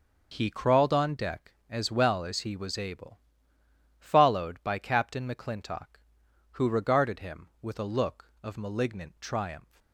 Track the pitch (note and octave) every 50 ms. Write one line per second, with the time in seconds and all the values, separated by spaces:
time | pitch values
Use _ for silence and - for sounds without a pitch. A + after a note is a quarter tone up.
0 | _ _ _ _ _ _ - - A2+ G#2 - - - B2 B2+ C3+ C#3+ C#3+ D3+ C#3+
1 | D3 D3+ D3+ - G#2+ F2 D#2+ - _ - _ _ _ _ A2+ A#2 A2+ - A2 A#2+
2 | B2+ B2 G#2 F#2 E2+ F2 F2+ - - A2+ G2+ F#2 G2 F#2+ - - G2+ F#2+ F2+ -
3 | F#2+ - - _ _ _ _ _ _ _ _ _ _ _ _ _ _ _ _ _
4 | - - - D3+ D3+ C#3 A2 F#2 E2+ E2 F2 - _ G#2 G2+ G2 - - C3 A#2+
5 | A#2 _ - B2+ B2+ B2+ A#2+ - - B2+ A2+ G#2 - - F2+ - - _ - _
6 | _ _ _ _ _ _ _ _ _ _ _ - C3 A#2+ A2 A2+ G2+ - B2+ C#3
7 | C#3 A#2 G2 - G2 F#2 D#2 E2 F2+ _ _ _ - A2+ G#2+ - G#2 G2+ G#2+ C3
8 | A#2 E2 - - - _ _ _ - A2 G#2 A2+ G#2 G2+ G2+ A2 B2 B2 G#2 F#2+
9 | E2+ D2+ _ _ - - A#2+ A2+ G2+ F2 D2+ - - _ _ _ _ _